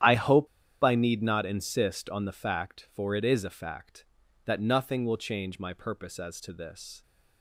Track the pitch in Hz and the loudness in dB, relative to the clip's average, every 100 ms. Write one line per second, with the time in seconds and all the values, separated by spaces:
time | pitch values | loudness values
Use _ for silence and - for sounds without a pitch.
0 | 120 117 - 143 147 _ _ _ 131 120 | 6 6 6 6 6 _ _ _ 2 4
1 | 120 113 113 107 95 101 - - 101 - | 2 2 2 0 0 -6 -4 0 0 -2
2 | - 101 98 - 110 87 90 - - - | -8 -4 -6 -4 -4 -4 -6 -12 -16 -6
3 | 101 104 117 131 95 - 82 71 - - | -2 0 2 2 -2 -10 -10 -10 -16 -20
4 | _ _ _ _ - 98 107 131 - 131 | _ _ _ _ -4 -2 2 2 2 -2
5 | 120 110 - 107 95 87 92 87 - 104 | 0 -2 -4 -4 -6 -6 -10 -8 -8 -8
6 | 87 - 87 - - 87 80 - - - | -10 -10 -10 -10 -14 -12 -12 -14 -18 -18
7 | _ _ _ _ | _ _ _ _